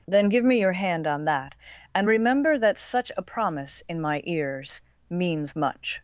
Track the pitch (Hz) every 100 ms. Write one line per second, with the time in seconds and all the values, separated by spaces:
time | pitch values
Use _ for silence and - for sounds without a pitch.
0 | - 202 202 240 247 247 190 185 190 165
1 | 156 147 151 143 135 - - - - 190
2 | 202 220 233 269 302 294 220 - - 247
3 | 247 - 185 - 208 151 139 - - 165
4 | 151 147 - 165 139 135 139 - _ _
5 | _ 175 180 156 147 156 143 - - -